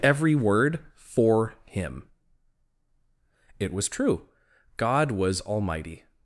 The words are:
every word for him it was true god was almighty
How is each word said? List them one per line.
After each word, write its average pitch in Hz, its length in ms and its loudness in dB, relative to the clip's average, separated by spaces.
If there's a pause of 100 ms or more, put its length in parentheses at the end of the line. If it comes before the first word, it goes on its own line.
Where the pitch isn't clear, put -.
every 147 320 2
word 127 460 2 (160)
for 110 580 2 (120)
him 71 440 -8 (1500)
it 95 120 -4
was 98 160 -4
true 226 420 -2 (460)
god 135 360 0
was 95 300 0
almighty 82 640 -6 (200)